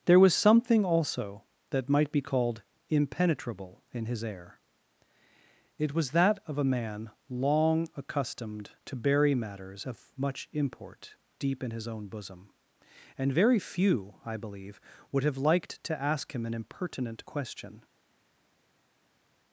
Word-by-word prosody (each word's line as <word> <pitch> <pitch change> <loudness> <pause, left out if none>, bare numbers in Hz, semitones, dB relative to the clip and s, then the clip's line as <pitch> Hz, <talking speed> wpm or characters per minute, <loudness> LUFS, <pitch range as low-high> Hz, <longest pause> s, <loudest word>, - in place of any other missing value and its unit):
There 180 +1 +10
was 190 -2 +9
something 230 +1 +7
also 150 - 0 0.3
that 135 -1 -2
might 145 +1 +4
be 145 - +2
called 120 -5 -1 0.3
impenetrable 140 - 0
in 120 -2 -4
his 115 -1 -4
air. 95 -6 -9 1.2
It 150 -1 -1
was 155 -5 0
that 190 +6 +5
of 150 -2 -6
a 145 - +1
man 110 -4 -2 0.2
long 155 +5 +2
accustomed 115 -7 -5
to 135 - -7
bury 140 +3 +4
matters 100 -4 -6
of 125 -3 -10
much 135 0 -4
import 145 -3 -5 0.2
deep 135 -1 -2
in 125 - -3
his 115 0 -7
own 110 -3 -7
bosom; 95 -2 -12 0.7
and 135 0 0
very 220 - +6
few, 175 - 0
I 110 -1 -5
believe, 100 -2 -11 0.3
would 135 0 +1
have 150 -3 +1
liked 155 +5 +1
to 160 -5 -4
ask 150 +1 -1
him 120 -3 -4
an 115 0 -4
impertinent 115 -1 -7
question. 140 -5 -8
135 Hz, 140 wpm, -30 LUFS, 110-155 Hz, 1.2 s, There